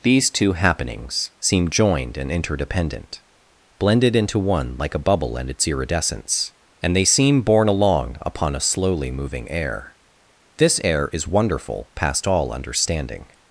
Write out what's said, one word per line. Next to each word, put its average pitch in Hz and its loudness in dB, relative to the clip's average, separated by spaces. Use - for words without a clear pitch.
These 131 4
two 98 2
happenings 60 -2
seem 87 2
joined 78 0
and 67 -6
interdependent, 78 -4
blended 113 4
into 107 2
one 80 0
like 69 -4
a 78 -2
bubble 69 0
and 64 -6
its - -2
iridescence, - -4
and 87 0
they 95 4
seem 139 4
borne 107 4
along 95 2
upon 78 -2
a 71 -6
slowly 90 0
moving 65 -8
air. 69 -6
This 165 2
air 76 0
is 80 -4
wonderful 82 0
past - -2
all 78 0
understanding. 64 -4